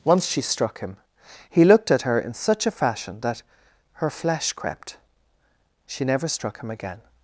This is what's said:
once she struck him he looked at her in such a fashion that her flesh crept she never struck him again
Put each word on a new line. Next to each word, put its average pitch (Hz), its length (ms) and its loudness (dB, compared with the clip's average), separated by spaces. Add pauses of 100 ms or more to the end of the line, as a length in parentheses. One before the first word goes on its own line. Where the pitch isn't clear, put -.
once 180 220 4
she - 160 -4
struck - 380 -4
him 95 180 -10 (520)
he 170 160 6
looked 214 260 6
at 131 100 4
her 120 160 0
in 117 140 -4
such - 340 -2
a 202 60 0
fashion 107 480 -4
that 120 220 -4 (520)
her 156 160 -4
flesh - 440 -4
crept - 420 -10 (880)
she - 200 -6
never 135 220 0
struck - 340 -6
him 113 80 -8
again 104 320 -10 (220)